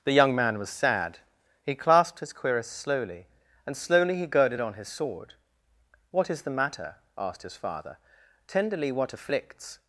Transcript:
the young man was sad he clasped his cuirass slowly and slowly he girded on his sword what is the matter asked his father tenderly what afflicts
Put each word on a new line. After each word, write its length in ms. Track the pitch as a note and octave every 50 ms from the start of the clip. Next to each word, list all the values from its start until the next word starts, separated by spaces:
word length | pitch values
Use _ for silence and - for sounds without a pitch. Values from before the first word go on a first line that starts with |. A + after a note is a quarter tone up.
| _
the 100 | C#3 C#3
young 200 | C#3 C#3 C3+ B2+
man 240 | B2+ A#2+ A2+ G#2+
was 140 | G#2 G2+ -
sad 480 | - - - C3+ A2+ G2 E2+ E2+ - - _ _ _ _ _ _ _ _ _
he 120 | C#3+ C#3
clasped 460 | - - E3 D#3+ E3+ E3+ E3+ - -
his 120 | D#3 - -
cuirass 340 | - - C3 B2 A#2 A2+
slowly 600 | - - - - C#3+ C#3+ C3+ A#2 F#2+ F2 F2 F#2 _ _ _ _ _ _ _ _
and 100 | - C#3+
slowly 380 | - - - F3 F3 F3 F3+ F#3
he 100 | F3+ F3+
girded 340 | D3 D3 D3 C3+ B2 A#2+ A#2+
on 220 | A#2+ A2 F#2+ G#2
his 80 | G#2 -
sword 460 | - - D#3 C3 G2 E2+ - - - _ _ _ _ _ _ _ _ _ _ _ _ _ _ _
what 200 | - F#3 F3+ -
is 140 | E3+ D3 -
the 140 | C#3+ C3+ C3
matter 380 | C3+ C#3 - - E2+ D2+ - _ _ _ _ -
asked 240 | G2 F#2 F2+ -
his 160 | - F#2 - -
father 400 | - G2 E2 D2+ - C2+ C2+ _ _ _ _ _ _ _ _ _ _ -
tenderly 440 | - F#3+ G#3 A3 G#3 E3 D3 C#3
what 200 | B2+ C3 C3 -
afflicts 680 | - - - - C#3+ C3 - _ - _ - - - _ _